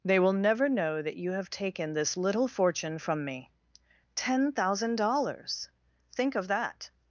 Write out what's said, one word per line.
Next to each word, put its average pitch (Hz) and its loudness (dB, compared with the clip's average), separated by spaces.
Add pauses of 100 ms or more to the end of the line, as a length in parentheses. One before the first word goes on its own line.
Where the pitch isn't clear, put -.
They 190 4
will 185 6
never 220 2
know 160 0
that 156 -6
you 175 -4
have 190 -4
taken 180 -4
this 151 0
little 196 0
fortune 175 0
from 156 -2
me. 135 -8 (640)
Ten 262 0
thousand 214 0
dollars! 226 -2 (460)
Think 262 0
of 190 -2
that!" 202 -4 (200)